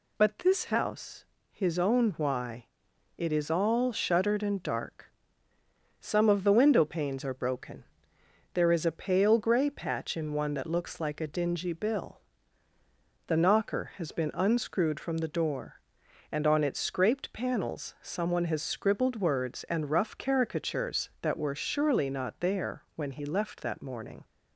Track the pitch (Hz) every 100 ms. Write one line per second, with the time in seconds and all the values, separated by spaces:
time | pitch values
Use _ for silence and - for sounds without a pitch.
0 | _ _ 214 - 359 381 - - 110 -
1 | - - _ _ _ _ 185 165 185 247
2 | 233 165 147 127 123 117 - _ _ _
3 | _ - 170 151 147 165 208 233 254 220
4 | - 175 208 208 208 202 156 117 - -
5 | - _ _ _ _ _ _ _ _ _
6 | - 208 220 202 196 208 285 240 151 165
7 | 143 135 139 127 127 127 - - - _
8 | _ _ _ _ _ 180 170 170 165 -
9 | - 185 208 226 226 233 285 - 165 120
10 | - 165 151 147 147 143 - 170 170 -
11 | 156 151 151 175 175 170 175 165 214 214
12 | - - _ _ _ _ _ _ _ _
13 | _ _ - 165 175 214 208 113 - -
14 | 160 - 156 - 190 233 - - 165 147
15 | - 165 160 170 160 139 - - _ _
16 | _ - _ 151 151 156 143 - - -
17 | 190 269 - - 254 247 120 - - -
18 | - - 175 175 175 156 - - 196 202
19 | 254 240 180 135 127 - - 165 147 160
20 | 220 - - 269 247 160 - 135 101 -
21 | - _ 160 - 147 143 - - 302 226
22 | 139 135 127 - 180 202 113 - _ -
23 | 143 131 143 175 214 - 123 - 139 120
24 | 110 - - _ _